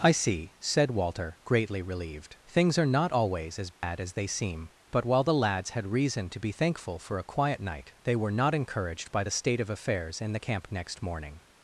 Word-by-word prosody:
"I 165 Hz, -1 st, +10 dB
see," 95 Hz, -, +1 dB
said 150 Hz, -2 st, +4 dB
Walter, 90 Hz, -6 st, -2 dB
greatly 110 Hz, -6 st, +2 dB
relieved. 85 Hz, -5 st, -8 dB
"Things 170 Hz, -1 st, +5 dB
are 165 Hz, -, +5 dB
not 140 Hz, +7 st, +4 dB
always 90 Hz, -9 st, 0 dB
as 95 Hz, -3 st, -5 dB
bad 90 Hz, 0 st, -6 dB
as 90 Hz, -1 st, -6 dB
they 100 Hz, 0 st, -2 dB
seem." 90 Hz, -5 st, -3 dB, 0.2 s
But 120 Hz, -1 st, +2 dB
while 130 Hz, +2 st, +5 dB
the 160 Hz, 0 st, +4 dB
lads 100 Hz, -1 st, +1 dB
had 115 Hz, -, -2 dB
reason 120 Hz, -1 st, +1 dB
to -, -, -8 dB
be 110 Hz, -, -2 dB
thankful 105 Hz, -, -1 dB
for 100 Hz, -, -5 dB
a 90 Hz, -, -8 dB
quiet 145 Hz, -1 st, +1 dB
night, 90 Hz, -9 st, -8 dB
they 120 Hz, -, +3 dB
were 110 Hz, -2 st, 0 dB
not 135 Hz, +9 st, +3 dB
encouraged 95 Hz, -, -3 dB
by 100 Hz, -1 st, +1 dB
the 105 Hz, -, -4 dB
state 120 Hz, +5 st, +2 dB
of 110 Hz, -, -6 dB
affairs 90 Hz, -5 st, -2 dB
in 110 Hz, -1 st, -3 dB
the 110 Hz, -, -2 dB
camp 105 Hz, -6 st, -3 dB
next 95 Hz, -3 st, -6 dB
morning. 80 Hz, -4 st, -8 dB
105 Hz, 215 wpm, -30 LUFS, 90-125 Hz, 0.2 s, I